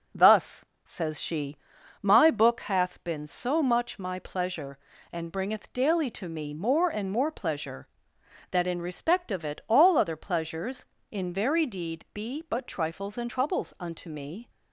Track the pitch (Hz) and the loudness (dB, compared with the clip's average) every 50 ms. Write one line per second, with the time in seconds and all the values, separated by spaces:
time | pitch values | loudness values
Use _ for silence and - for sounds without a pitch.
0 | _ _ _ - 175 196 220 180 - - - - - _ _ _ _ - - - | _ _ _ 8 8 8 8 8 4 -4 -14 -16 -18 _ _ _ _ -16 -4 -2
1 | 170 156 156 - - - 170 156 143 139 151 _ _ _ - - - - - _ | -2 -2 -2 -4 -4 -4 -2 -4 -4 -4 -8 _ _ _ -20 -20 -20 -20 -18 _
2 | - 202 196 233 302 320 247 196 220 233 233 - - - 202 185 180 - - - | 2 6 6 8 8 6 6 6 4 4 4 2 -4 0 2 2 2 0 -2 -10
3 | _ 175 160 147 151 151 - - - 240 285 330 294 254 240 240 240 - - - | _ -4 -4 -4 -6 -10 -10 -6 -4 0 0 2 2 2 2 0 0 -4 -8 -8
4 | 190 185 180 185 _ - - 190 180 185 180 - 143 139 139 _ _ _ - - | -6 -6 -6 -6 _ -6 -4 -2 -2 -2 -4 -6 -8 -8 -10 _ _ _ -20 -20
5 | - _ - 170 170 165 - 190 190 202 220 208 - - _ 247 254 294 339 339 | -18 _ -8 -6 -6 -4 -4 -4 -2 -2 -4 -6 -8 -10 _ 0 2 2 2 2
6 | 311 247 - - 190 170 165 156 151 147 147 156 180 233 277 320 349 349 - 214 | 0 -2 -4 -6 -8 -6 -6 -6 -6 -6 -6 -4 0 2 2 2 2 0 0 -2
7 | 196 190 190 226 277 311 - - - 170 151 143 - 143 131 131 131 _ _ _ | -2 -2 0 0 -2 -2 -4 -4 -4 -4 -4 -4 -6 -8 -10 -10 -14 _ _ _
8 | _ _ _ _ _ _ - - - _ - 180 175 180 175 175 170 175 175 - | _ _ _ _ _ _ -20 -20 -14 _ -2 0 0 0 -2 -2 -4 -6 -6 -4
9 | - - 349 370 - - 202 165 160 151 147 - - - 220 262 330 381 349 285 | 0 2 2 2 0 -4 -6 -4 -4 -6 -6 -6 -2 2 6 6 6 6 6 4
10 | 202 175 160 - - - 185 165 160 - - 160 175 240 269 - - _ _ _ | 2 0 -2 -6 -2 -2 0 0 0 -2 -4 -4 -4 -4 -6 -8 -14 _ _ _
11 | _ _ - 202 185 180 170 190 208 262 311 339 320 247 202 185 170 165 165 165 | _ _ -6 -4 -4 -2 -2 0 0 0 2 0 0 -2 -2 -4 -4 -4 -6 -8
12 | - _ _ 208 214 233 262 302 330 _ - 254 254 - - - 165 160 165 - | -10 _ _ -6 -6 -4 -6 -6 -4 _ -4 -4 -4 -6 -4 -2 -2 -2 -2 -6
13 | 196 202 - 247 233 240 - 254 262 320 370 269 175 - - _ 175 170 165 - | -8 -6 -4 -6 -6 -4 -2 -2 0 0 0 -2 -2 -4 -8 _ -6 -6 -6 -8
14 | - 175 151 147 139 143 160 220 240 _ _ _ _ _ | -8 -8 -8 -8 -8 -8 -10 -10 -12 _ _ _ _ _